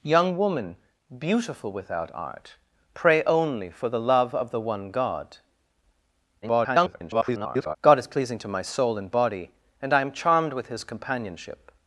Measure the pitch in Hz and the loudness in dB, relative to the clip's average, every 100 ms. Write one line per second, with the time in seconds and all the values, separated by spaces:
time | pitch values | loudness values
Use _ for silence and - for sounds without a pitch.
0 | 151 165 180 180 202 156 95 87 _ _ | 6 4 4 2 0 0 -4 -10 _ _
1 | _ 127 151 233 233 - 110 98 95 85 | _ -8 0 0 -2 -8 -8 -8 -6 -6
2 | 80 - 73 - - - _ _ _ - | -6 -8 -10 -12 -20 -20 _ _ _ 2
3 | 170 160 - 160 160 120 90 - 120 117 | 4 6 4 2 2 -2 -6 -6 -4 -2
4 | 117 127 123 143 117 117 110 104 98 120 | 2 4 2 -2 -4 -4 -4 -6 -4 -4
5 | 123 80 71 - _ _ _ _ _ _ | -2 -4 -10 -20 _ _ _ _ _ _
6 | _ _ _ _ 110 117 113 131 175 - | _ _ _ _ 0 0 4 2 2 -4
7 | 82 113 117 117 107 - - - 151 139 | -4 -2 0 -4 -2 -4 -4 2 6 6
8 | 120 147 123 113 107 95 92 - 123 107 | 4 -4 -2 -4 -4 -4 -4 0 0 0
9 | 95 120 120 98 85 _ _ _ 135 139 | -2 0 0 -2 -10 _ _ _ 2 2
10 | 135 135 170 165 160 131 - 117 - 110 | 2 -2 2 4 2 -4 -6 -10 -10 -12
11 | - 127 104 85 - - - _ | -6 -4 -4 -10 -14 -16 -18 _